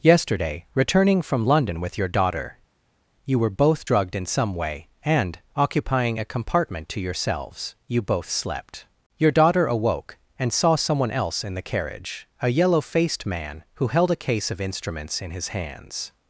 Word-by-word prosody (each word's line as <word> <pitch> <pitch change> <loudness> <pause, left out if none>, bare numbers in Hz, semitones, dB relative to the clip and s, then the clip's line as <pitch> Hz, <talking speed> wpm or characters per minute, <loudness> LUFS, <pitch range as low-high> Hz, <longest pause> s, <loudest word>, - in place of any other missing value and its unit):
Yesterday, 100 - +4
returning 190 +7 +5
from 130 -7 -1
London 130 - +3
with 90 +1 -6
your 95 - -1
daughter, 90 -1 -1 0.7
you 135 -2 +2
were 115 -1 +2
both 145 +10 +2
drugged 95 0 +1
in 95 - -5
some 95 +3 0
way 80 -2 -5 0.2
and, 100 - +1 0.2
occupying 130 -5 +1
a 110 - -3
compartment 115 - -2
to - - -5
yourselves, 90 -2 -4
you 120 -1 0
both - - -2
slept. - - -4 0.3
Your 155 -1 +5
daughter 165 +3 +6
awoke, 115 -1 -1 0.2
and 120 -3 -1
saw 165 +7 +5
someone 140 -7 +1
else - - -1
in 95 -2 -7
the 95 - -6
carriage - - -6
a 125 - +1
yellow 170 +5 +4
faced 165 -5 0
man 80 -4 -6
who 135 -5 -1
held 175 +6 +3
a 170 - +2
case 110 -5 -1
of - - -6
instruments 85 -5 -4
in 95 -4 -9
his 90 0 -5
hands." 80 -9 -7
115 Hz, 170 wpm, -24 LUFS, 90-155 Hz, 0.7 s, daughter